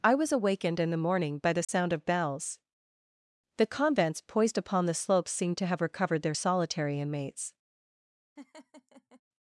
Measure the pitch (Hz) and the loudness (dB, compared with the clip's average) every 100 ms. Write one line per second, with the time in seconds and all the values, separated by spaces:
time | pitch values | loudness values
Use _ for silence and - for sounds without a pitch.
0 | 220 277 311 269 196 196 170 170 165 165 | 4 4 2 2 2 0 0 0 0 0
1 | 165 185 151 147 170 170 165 190 175 165 | 0 0 0 -2 0 0 0 0 0 -2
2 | - 175 156 139 - - _ _ _ _ | 0 0 0 -4 -8 -12 _ _ _ _
3 | _ _ _ _ _ - 220 - 302 247 | _ _ _ _ _ -2 -2 2 2 2
4 | 165 165 - 220 226 - - 185 175 165 | 0 -2 -4 0 2 0 0 0 0 -2
5 | - 185 165 - 180 175 180 175 165 - | 2 2 2 -2 -2 0 -2 0 -2 -2
6 | 185 160 156 151 185 180 165 - 147 143 | 0 0 0 -2 0 0 0 -2 -2 -2
7 | 143 147 139 - - _ _ _ _ _ | -4 -4 -6 -10 -14 _ _ _ _ _
8 | _ _ _ - 262 311 - 294 _ 269 | _ _ _ -20 -20 -20 -20 -20 _ -20
9 | _ 247 _ _ | _ -20 _ _